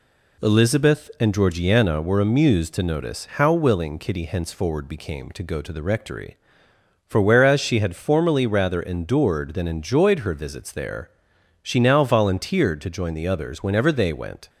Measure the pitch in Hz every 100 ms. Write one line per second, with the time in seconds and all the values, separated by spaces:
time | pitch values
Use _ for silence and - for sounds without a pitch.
0 | _ _ _ _ 107 107 117 139 147 151
1 | - - 113 101 95 85 90 113 101 78
2 | 80 98 101 127 156 92 80 - 87 78
3 | 60 53 - - 147 170 147 95 80 76
4 | - 90 82 92 85 - 90 76 69 78
5 | - 73 64 - 82 78 73 76 78 110
6 | - 57 50 _ _ _ _ _ _ _
7 | _ 113 98 117 135 139 - 117 104 85
8 | - 151 170 143 120 101 92 87 90 87
9 | 82 139 123 78 71 80 85 80 78 135
10 | 202 185 101 73 73 67 - - 67 53
11 | - _ _ _ _ _ - 127 120 143
12 | 135 117 101 92 - 190 120 76 87 82
13 | 85 78 85 92 65 71 98 104 147 139
14 | 90 67 53 50 - _